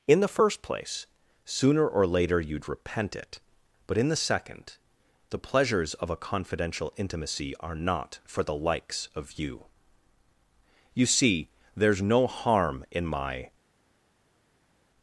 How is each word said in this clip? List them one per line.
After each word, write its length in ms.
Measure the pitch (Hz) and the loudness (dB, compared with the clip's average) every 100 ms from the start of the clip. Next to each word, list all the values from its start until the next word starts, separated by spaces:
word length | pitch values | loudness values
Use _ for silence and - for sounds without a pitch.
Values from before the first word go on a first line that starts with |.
| - | 6
In 120 | 165 | 6
the 80 | 196 | 6
first 340 | - 214 - | 2 2 0
place, 440 | - - - - - _ _ _ | -8 -8 -8 -12 -14 _ _ _
sooner 420 | - - 131 151 151 | -10 2 4 4 2
or 200 | 101 92 | 2 4
later 340 | 90 87 87 | 4 4 2
you'd 280 | 76 73 - | 0 -6 -6
repent 460 | 71 - 113 104 | -10 -6 -4 -4
it. 240 | - - - _ _ _ _ | -6 -14 -18 _ _ _ _
But 120 | - 101 | -2 0
in 120 | 139 | 2
the 60 | |
second, 600 | 151 - 98 - - - - _ _ _ _ _ | 0 0 -2 -4 -18 -18 -20 _ _ _ _ _
the 100 | 98 | -10
pleasures 540 | - 135 131 104 80 | 0 2 2 0 -2
of 140 | - 87 | -4 -6
a 80 | 82 | -6
confidential 760 | - 98 90 87 85 - 80 - | -4 -4 -4 -4 -4 -4 -8 -4
intimacy 580 | 98 85 76 - 71 67 | -6 -4 -6 -6 -6 -8
are 160 | 80 | -8
not 440 | 80 87 85 - - | -4 -2 -2 -4 -16
for 200 | - - | -8 -4
the 120 | 80 | -2
likes 540 | 73 80 78 - - - | 0 0 -2 -4 -10 -8
of 180 | - 71 | -10 -12
you. 320 | - 73 58 - _ _ _ _ _ _ _ _ _ _ _ _ | -6 -6 -8 -18 _ _ _ _ _ _ _ _ _ _ _ _
You 120 | - | 0
see, 460 | 123 - 131 85 76 _ _ - | 2 4 4 2 -4 _ _ 2
there's 260 | 107 98 | 2 4
no 260 | 98 120 123 | 4 4 4
harm 580 | - 120 107 82 67 - | 0 2 4 4 -2 -6
in 140 | 90 85 | -4 -2
my 440 | 73 67 65 64 _ _ _ _ _ _ _ _ _ _ _ _ _ _ _ | -4 -4 -8 -12 _ _ _ _ _ _ _ _ _ _ _ _ _ _ _